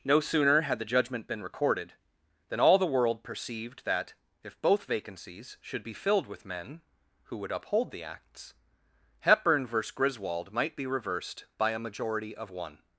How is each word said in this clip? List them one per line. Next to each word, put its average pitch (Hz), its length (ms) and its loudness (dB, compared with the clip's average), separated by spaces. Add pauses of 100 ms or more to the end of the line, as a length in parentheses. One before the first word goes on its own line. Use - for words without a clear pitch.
No 139 160 6
sooner 151 420 4
had 139 180 -2
the 135 60 -4
judgment 123 420 0
been 107 160 -6
recorded 95 500 -2 (540)
than 113 120 -4
all 160 180 8
the 190 80 2
world 123 360 2
perceived 117 640 -10
that, 92 300 -2 (280)
if - 200 -16
both 196 240 4
vacancies 101 760 -6
should 113 240 -8
be 113 100 -8
filled 196 320 0
with 101 200 -12
men 95 340 -8 (440)
who - 120 -6
would 101 160 -4
uphold 165 400 -2
the 90 100 -10
acts, - 520 -14 (680)
Hepburn 160 460 4
versus 113 260 -2
Griswold 101 600 -2
might 131 240 -2
be 139 100 -6
reversed 104 580 -6 (140)
by 110 140 2
a 110 60 -4
majority 110 560 -4
of 107 160 -10
one. 87 300 -10 (180)